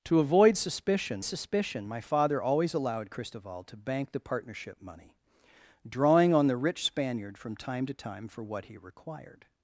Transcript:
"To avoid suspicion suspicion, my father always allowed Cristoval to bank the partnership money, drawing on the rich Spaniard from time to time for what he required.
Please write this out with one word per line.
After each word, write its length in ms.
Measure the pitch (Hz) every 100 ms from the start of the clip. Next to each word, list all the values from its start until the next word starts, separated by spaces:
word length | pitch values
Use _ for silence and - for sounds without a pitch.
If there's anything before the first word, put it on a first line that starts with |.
"To 140 | - 165
avoid 380 | 143 180 220 202
suspicion 640 | 175 - - 196 - 104
suspicion, 640 | - 190 - 202 202 113 101
my 140 | 113
father 400 | - 147 147 139
always 320 | 113 143 170
allowed 380 | 165 131 113 107
Cristoval 540 | - 117 113 95 90
to 120 | 98 110
bank 360 | 107 135 139
the 80 | 135
partnership 600 | - 127 123 104 104 95
money, 360 | 95 82 - _ _ _ _ _ - _ 120
drawing 460 | 117 147 165 175
on 140 | 160 143
the 100 | 123
rich 280 | 147 -
Spaniard 520 | - - 135 117 101 98
from 180 | 113
time 300 | 107 - 127 135
to 80 |
time 340 | 135 117 98 110
for 140 | -
what 240 | 107 104 -
he 100 | 101
required. 720 | 90 - - 151 - - _ _